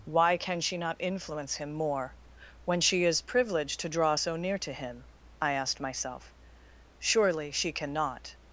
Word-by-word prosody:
"Why 170 +2 +5
can 175 0 -3
she 180 +2 0
not 165 -1 -2
influence 165 -6 -4
him 150 0 -8
more, 145 -4 -3 0.5
when 175 -1 +1
she 180 +2 +6
is 170 -2 +4
privileged 180 - 0
to 170 - -4
draw 160 -1 +3
so 165 +2 0
near 185 +4 -1
to 145 - -5
him?" 125 -2 -10 0.4
I 150 -2 +3
asked 135 0 0
myself. 70 - -6 0.7
"Surely 175 -9 +3
she 160 +4 0
cannot 150 +1 -4
155 Hz, 160 wpm, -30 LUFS, 145-175 Hz, 0.7 s, she